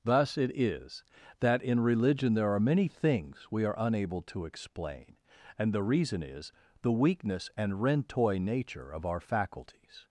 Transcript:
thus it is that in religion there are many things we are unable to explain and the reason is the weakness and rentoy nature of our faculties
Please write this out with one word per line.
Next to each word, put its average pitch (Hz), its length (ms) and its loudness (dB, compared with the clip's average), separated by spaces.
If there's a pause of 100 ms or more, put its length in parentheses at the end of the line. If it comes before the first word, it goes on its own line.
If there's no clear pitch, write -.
thus 135 340 2
it 131 200 -2
is 92 460 -2 (380)
that 117 200 2
in 120 180 2
religion 120 540 4
there 107 200 2
are 101 60 2
many 160 280 4
things 107 640 -2
we 110 140 0
are 104 120 -2
unable 104 460 -2
to 92 220 -8
explain - 760 -10 (400)
and 107 140 2
the 104 100 0
reason 117 400 0
is 69 280 -12 (300)
the 120 100 2
weakness 117 640 0
and 104 180 -2
rentoy 117 680 0
nature 98 480 -4
of 82 160 -8
our 87 140 -2
faculties - 800 -6 (100)